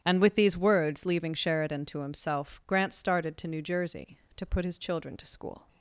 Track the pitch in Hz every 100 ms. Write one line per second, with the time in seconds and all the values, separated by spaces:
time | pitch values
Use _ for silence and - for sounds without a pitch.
0 | 175 185 202 214 208 175 196 196 151 143
1 | 185 175 165 156 175 160 156 143 143 147
2 | 143 147 - 147 143 - - 190 190 -
3 | - 180 160 160 170 160 151 180 175 -
4 | 65 - _ - 185 185 180 170 - 165
5 | 135 - - - - - _ _